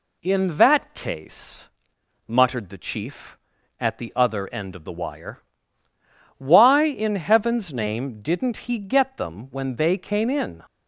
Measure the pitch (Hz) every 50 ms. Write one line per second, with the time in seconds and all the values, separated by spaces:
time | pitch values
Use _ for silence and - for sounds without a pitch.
0 | _ _ _ _ _ 180 196 190 190 180 151 151 220 262 302 - - _ _ -
1 | - 117 85 78 82 - - - - - - - - _ _ _ _ _ _ _
2 | _ _ _ _ _ - 113 123 127 123 - 123 104 87 101 92 - - - 110
3 | 101 127 - - - - - _ _ _ _ _ _ _ _ _ 127 117 - -
4 | 120 110 - 123 127 117 110 101 98 95 - 113 98 95 90 90 78 92 85 85
5 | 85 78 76 78 82 98 120 - _ _ _ _ _ _ _ _ _ _ _ _
6 | _ _ _ _ _ _ _ _ 139 135 160 196 233 254 277 294 311 311 277 -
7 | 214 214 208 185 147 165 220 226 208 233 240 240 196 165 143 120 107 104 107 113
8 | 131 139 113 107 104 151 170 175 254 254 220 - - - 240 220 202 190 254 269
9 | - - _ - 92 82 80 95 123 131 120 135 135 135 127 113 156 165 180 -
10 | - - 208 208 226 240 277 294 240 95 85 85 - _ _ _ _